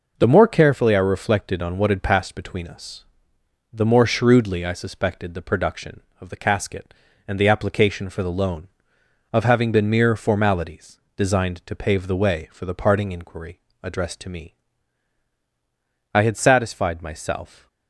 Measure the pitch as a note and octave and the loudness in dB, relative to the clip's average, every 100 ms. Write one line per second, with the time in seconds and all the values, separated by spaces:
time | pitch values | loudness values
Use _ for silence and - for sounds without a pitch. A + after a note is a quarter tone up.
0 | _ _ A2 F3 A3+ - D3+ C3+ A#2 G2+ | _ _ 6 8 6 6 4 4 2 2
1 | F#2+ F#2+ - G#2 - F2+ F2 F2+ G#2 F#2+ | 2 -2 0 -2 -2 -6 -4 -2 0 0
2 | - G2 - - - F#2 E2+ D2+ - - | 2 0 0 -14 -12 -12 -12 -16 -20 -20
3 | _ _ _ _ _ _ _ A2 A2 A#2+ | _ _ _ _ _ _ _ -2 4 4
4 | A#2 - A#2+ B2 G#2 F2+ F2 F2+ F#2+ - | 4 2 6 6 4 -6 -6 -8 -12 -4
5 | F#2 - F2 F2+ - G2 E2+ - F2+ - | -4 -4 -12 -12 -4 -2 -2 -6 -18 -18
6 | _ _ F#2 - A2 G2+ - - - _ | _ _ -18 -4 -2 -2 -4 -14 -16 _
7 | _ _ - G2 G2+ G#2+ G2+ - G#2 - | _ _ -10 0 2 2 -2 0 0 0
8 | F#2+ - F#2 F2+ F#2+ E2 F#2 _ _ _ | -10 -6 -6 -4 -4 -6 -14 _ _ _
9 | _ _ _ A2+ A2+ A#2 A#2 G#2+ G#2 A2+ | _ _ _ 0 2 2 2 2 2 2
10 | A#2 A2 - G#2 G#2 F#2 D#2+ D#2 - _ | 2 0 -2 0 2 0 -4 -12 -20 _
11 | _ - G2 G2 F#2 F2 - G#2 - G2 | _ -6 -2 0 -2 -8 -14 -8 -2 -2
12 | F#2 F#2 G#2 E2 D#2 - F2+ F2+ G#2+ G2+ | -2 -2 0 -2 -8 -12 -10 -2 0 0
13 | G2+ F2 - D#2+ E2 - _ _ F2+ F2+ | -2 -10 -14 -16 -16 -18 _ _ -10 -8
14 | F2 - F#2+ F2 D#2+ _ _ _ _ _ | -8 -8 -12 -12 -14 _ _ _ _ _
15 | _ _ _ _ _ _ _ _ _ _ | _ _ _ _ _ _ _ _ _ _
16 | _ G#2+ A2 G#2 C#3 C3 A#2 - F#2 E2 | _ 2 2 2 4 4 2 -4 -4 -4
17 | D#2+ D#2 - - - - _ _ | -12 -12 -8 -8 -10 -20 _ _